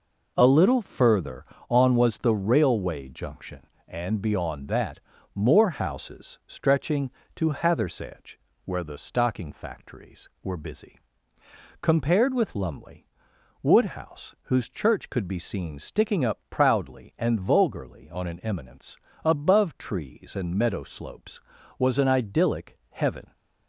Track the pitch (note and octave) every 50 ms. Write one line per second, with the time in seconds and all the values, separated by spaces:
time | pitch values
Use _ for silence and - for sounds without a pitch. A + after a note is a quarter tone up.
0 | _ _ _ _ _ _ _ - B2 C3 C3+ D3+ F3+ A3+ C4 B3 G3+ - - -
1 | B2+ A#2 A2 G2 D#2 C#2 B1+ A#1+ - _ - - - _ A#2+ B2 C3 B2+ B2 A#2+
2 | B2 A#2+ A2 - - A#2+ A2 G#2 F#2+ G#2 A#2+ D3+ D#3 C3+ A#2+ G#2+ F#2 F2+ D#2+ C#2+
3 | C2+ C2 C2+ - F2 D2 C#2+ - - - D2+ - _ _ _ _ _ _ - E2+
4 | F2 F#2+ A2 G2+ F#2+ A2 G#2 F#2+ F2 E2 D2+ C#2+ C#2 D2 G#2 B2 A2+ D#2+ C#2+ -
5 | _ _ _ _ _ _ _ G2 G2+ A#2+ D3+ G3+ A3 F#3 C#3+ - F#2+ E2 C#2 B1+
6 | - - - - - - - _ _ _ - - - C#3 C#3 C3+ - - D3+ C#3+
7 | C#3 B2+ _ _ _ _ _ - E3 D#3+ C#3+ - - E3+ E3+ B2+ G#2 F2 - -
8 | D2 B1 - - _ - - _ _ _ _ _ _ - F#2 F2+ E2+ D2+ D2 C#2+
9 | - - - B2 A#2+ A#2+ - - F2 D2 - - - C2+ B1 - - - - -
10 | - - - - - _ _ _ _ F#2+ F#2 D#2+ D2+ D#2 D2 - - - _ _
11 | _ _ _ _ _ _ _ _ _ - - - - - - - - - D#3 D#3+
12 | B2 C#3 F3 G3+ B3 C4+ C4 B3 A3 - - G3+ F#3+ - C#3+ B2 - - - -
13 | _ _ _ _ _ _ _ _ _ _ _ _ - C3+ F3 A3+ A#3 - - -
14 | A#1 - - - - - _ _ _ - B2+ C3 A#2+ - _ - - A3 A3+ E3
15 | - - - B2 G2 F2 G2 F2 - - - G2 F2+ D#2+ D2+ C#2+ - - _ -
16 | A3 - G#3+ F3 C3+ A2+ G#2 _ _ _ - - D3 C3+ A#2+ G#2 F2 - - C3
17 | - - _ - A2+ A#2+ A#2 G2+ F#2 G2+ C#3 G3 F#3+ C#3+ - E2 C2 - - -
18 | B1+ - E2+ F2+ F2+ F2 E2+ F2+ - A2 G2+ E2 C#2 B1+ C2 - - - - _
19 | _ _ _ _ - D#3+ D#3+ D3 C#3+ E3+ G3 G#3+ G#3 E3+ - _ - - A2 F2
20 | D2+ C2 - - - - - G2 F2+ F2 F2 G2+ A#2+ A#2 F#2 D#2 C#2 - - -
21 | E2 C2+ B1 - _ - - - _ _ - - - - - _ C3 C3 A#2 C3+
22 | C3+ C3 C3 C3 A#2 G2+ G2+ D#3 F#3 D3+ F#2 D#2+ - - - _ _ _ _ -
23 | D#3 C3+ F2 B1+ - - _ _ _ _ _ _ _